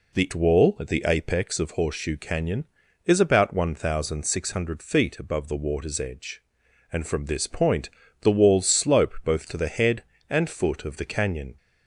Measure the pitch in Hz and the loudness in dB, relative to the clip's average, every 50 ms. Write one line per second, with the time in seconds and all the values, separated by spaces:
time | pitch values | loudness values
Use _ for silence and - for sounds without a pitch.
0 | _ _ _ 95 90 - - 82 85 82 82 90 123 190 208 - 82 - 82 76 | _ _ _ -2 -2 0 0 2 4 6 6 6 6 6 4 -2 -6 -4 -4 -2
1 | - 80 82 80 - - - 87 98 _ - - 82 76 - - 85 76 71 - | 2 0 0 0 0 -2 -2 -2 -2 _ -4 -6 -6 -4 -2 -2 -2 -2 -4 -6
2 | - 80 78 73 - - 85 80 82 85 95 127 156 _ _ _ _ _ _ _ | -6 -6 -8 -8 -6 -6 -6 -4 -2 -4 -4 -6 -8 _ _ _ _ _ _ _
3 | _ - 175 185 196 156 135 107 101 - - 92 85 82 78 - - 82 78 78 | _ 0 2 2 4 4 4 4 4 2 0 -2 -2 -2 -2 -4 -4 -2 -2 -2
4 | 73 - 80 76 73 - - 95 - - - 98 87 82 80 78 - - - 156 | -4 -4 -8 -6 -6 -4 -6 -4 -6 -6 -6 -6 -6 -6 -8 -10 -8 0 0 0
5 | 113 - - - 73 - 80 76 73 71 73 71 76 73 73 69 71 78 71 - | 0 0 -4 -12 -8 -4 -4 -6 -4 -4 -6 -4 -4 -4 -4 -4 -6 -8 -6 -6
6 | 69 64 65 65 - - - - _ _ _ _ _ _ _ _ _ _ - 85 | -8 -8 -10 -14 -14 -16 -16 -16 _ _ _ _ _ _ _ _ _ _ -8 -6
7 | 78 - - 76 71 71 76 67 - - - - 170 160 107 76 65 - _ _ | -4 -4 -4 -6 -2 -4 -4 -4 -4 -8 -2 0 2 2 2 0 -2 -8 _ _
8 | _ _ _ _ - 107 104 104 104 101 98 95 92 - - - - 143 143 120 | _ _ _ _ 2 2 6 8 8 8 8 6 2 2 0 0 2 4 4 4
9 | 82 - - - - 78 80 80 - - - 82 80 76 - - 113 117 117 117 | 4 2 -2 -6 -2 -2 -2 -2 -2 -8 -6 -6 -6 -4 0 0 2 2 0 -2
10 | _ _ _ _ _ _ - 151 170 156 - - 95 80 69 - - 76 71 - | _ _ _ _ _ _ -2 -2 -2 -2 -2 -2 -2 -2 -2 -2 -8 -10 -8 -8
11 | 73 - - - 104 101 87 76 69 65 60 _ _ _ _ _ _ | -10 -6 -2 -2 -2 -2 -2 -4 -8 -10 -14 _ _ _ _ _ _